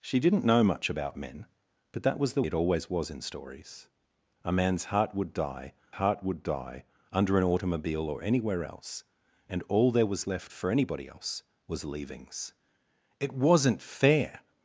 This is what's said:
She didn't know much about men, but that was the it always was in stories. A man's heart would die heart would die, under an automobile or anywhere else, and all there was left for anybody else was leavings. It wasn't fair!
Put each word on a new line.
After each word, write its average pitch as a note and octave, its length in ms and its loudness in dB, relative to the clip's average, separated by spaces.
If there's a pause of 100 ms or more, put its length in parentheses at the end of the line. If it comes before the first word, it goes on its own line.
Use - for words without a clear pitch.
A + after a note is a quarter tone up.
She - 180 -2
didn't F3 260 2
know A#2 180 6
much F#2 260 2
about D2 260 -6
men, C2 300 -10 (460)
but G2+ 120 -6
that - 160 0
was C#3 140 0
the C#3 120 0
it - 80 -4
always E2+ 360 0
was E2+ 200 -2
in C#2+ 120 -10
stories. C#2 680 -14 (560)
A F2 80 0
man's F#2 320 2
heart G#2 300 0
would G2 180 -4
die C2+ 400 -6 (200)
heart G2 320 0
would F#2 180 -4
die, B1+ 420 -6 (260)
under G2 280 2
an F#2 60 4
automobile E2 640 0
or D2 140 -6
anywhere G#2+ 400 -2
else, - 420 -12 (440)
and F#2 160 -4
all A#2 260 4
there A2+ 160 4
was G2 200 -4
left F#2+ 260 -6
for - 200 -2
anybody D#2+ 360 0
else - 360 -12 (240)
was D#2 180 -6
leavings. C2+ 680 -10 (680)
It C#3 120 -4
wasn't C3+ 480 6
fair! - 600 2 (240)